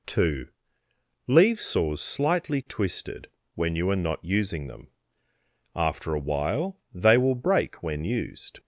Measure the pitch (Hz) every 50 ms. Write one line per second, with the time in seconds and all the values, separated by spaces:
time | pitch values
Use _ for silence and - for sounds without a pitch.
0 | _ - - 107 92 82 73 67 64 - _ _ _ _ _ _ _ _ _ _
1 | _ _ _ _ _ - 127 160 190 226 233 - - - - 95 85 78 76 -
2 | - - - - 139 151 175 175 - - 147 107 - _ - - 104 90 - -
3 | - - - - - - _ _ _ _ _ - 85 85 82 82 87 95 98 95
4 | 87 80 76 - - 87 95 107 107 95 - 78 71 65 57 55 - - _ _
5 | _ _ _ _ _ _ _ _ _ _ _ _ _ _ _ 82 82 80 76 -
6 | - 80 78 76 67 71 73 71 73 80 101 131 175 196 190 _ _ _ - 90
7 | 95 110 113 127 127 131 131 123 123 180 196 147 80 - - - - 80 76 76
8 | 80 92 123 117 78 - - - - - - - _